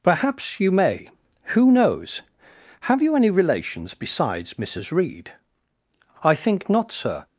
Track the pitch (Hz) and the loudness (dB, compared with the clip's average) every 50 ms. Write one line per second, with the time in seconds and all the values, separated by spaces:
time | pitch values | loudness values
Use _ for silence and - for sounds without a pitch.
0 | _ 180 170 - - 277 269 - - - - - 196 190 185 190 190 139 95 - | _ 2 2 2 0 -2 -2 -4 -12 -14 -6 -2 0 2 2 2 2 2 0 -4
1 | - - _ _ _ _ _ _ _ - - 226 254 262 247 254 233 160 87 69 | -10 -20 _ _ _ _ _ _ _ -2 2 4 6 6 6 6 4 4 2 -2
2 | 85 - - - - _ _ _ _ - _ - _ - - _ - - 254 277 | -8 -12 -14 -14 -16 _ _ _ _ -20 _ -20 _ -20 -20 _ -2 -2 0 2
3 | 311 311 311 277 233 214 185 185 185 160 120 90 - - - 87 82 - - _ | 2 2 2 4 2 4 4 4 2 2 0 0 -2 -8 -10 -10 -10 -12 -12 _
4 | 90 - - - 165 113 90 85 - - - - 110 - - 117 98 - 151 180 | -10 -8 -4 -2 -2 -2 -2 -6 -8 -10 -8 -8 -8 -8 -8 -10 -8 -4 -2 -2
5 | 185 143 - 85 85 - - _ _ _ _ _ _ _ _ _ _ _ _ _ | -2 -2 -6 -14 -20 -20 -20 _ _ _ _ _ _ _ _ _ _ _ _ _
6 | _ _ _ _ - 156 156 151 - 233 208 185 - - 202 233 226 233 - - | _ _ _ _ 0 2 2 2 0 -2 -2 -2 0 0 0 0 0 -4 -10 -6
7 | - 117 82 71 - _ _ | -6 -6 -6 -6 -12 _ _